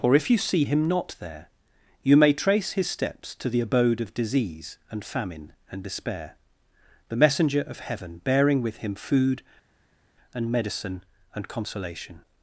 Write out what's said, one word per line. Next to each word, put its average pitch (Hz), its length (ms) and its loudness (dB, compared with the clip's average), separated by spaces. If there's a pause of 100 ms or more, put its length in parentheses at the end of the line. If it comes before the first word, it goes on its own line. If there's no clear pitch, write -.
Or 127 140 6
if 156 140 2
you 240 80 6
see 170 280 0
him 147 220 2
not 180 320 -2
there, 78 300 -12 (520)
you 139 160 6
may 151 160 6
trace 196 380 0
his 185 180 -2
steps - 460 -8
to - 140 -4
the 120 120 2
abode 120 400 2
of 104 140 -6
disease, 107 640 -2 (100)
and 107 160 -8
famine, 82 480 -8 (180)
and 95 120 -8
despair; 95 540 -8 (720)
the 113 120 0
messenger 143 400 4
of - 200 -12
Heaven 87 420 -8
bearing 139 400 4
with 113 140 -2
him 104 180 -4
food, 131 480 0 (920)
and 117 160 -2
medicine, 104 540 -4 (280)
and 101 140 -6
consolation. 87 760 -8 (200)